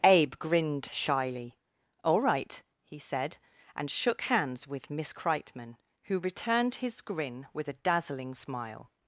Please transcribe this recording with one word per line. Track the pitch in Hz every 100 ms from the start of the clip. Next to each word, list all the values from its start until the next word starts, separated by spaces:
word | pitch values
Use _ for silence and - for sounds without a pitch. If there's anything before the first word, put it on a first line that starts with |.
Abe | 190 185 143 -
grinned | 160 170 160 143 -
shyly. | - - 135 131 123 120 - _ _ _ _
"All | - 180
right," | 262 139 - - _ _
he | _ 151
said, | - 139 143 - _ _ -
and | - 143
shook | - 240 -
hands | - 254 - 127 -
with | 139 -
Miss | 151 151
Kreitmann, | - 175 151 - 127 117 120 _ _
who | - 185
returned | 180 - 226 233 247
his | - 254 -
grin | - 165 139 123 139
with | 156 147
a |
dazzling | 135 185 170 - 135 131
smile. | 131 - 123 113 110 127 _